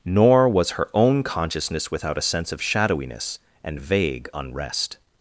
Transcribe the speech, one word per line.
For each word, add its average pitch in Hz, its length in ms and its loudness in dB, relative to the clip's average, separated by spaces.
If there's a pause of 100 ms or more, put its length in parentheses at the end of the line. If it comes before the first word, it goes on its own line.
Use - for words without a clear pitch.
Nor 123 460 6
was 92 220 2
her - 220 -4
own 131 300 4
consciousness 80 680 -4
without 78 260 -4
a 76 40 -4
sense 82 300 -4
of 80 100 -8
shadowiness 76 800 -2 (240)
and 82 160 -8
vague 76 560 -2
unrest. 67 640 -8 (220)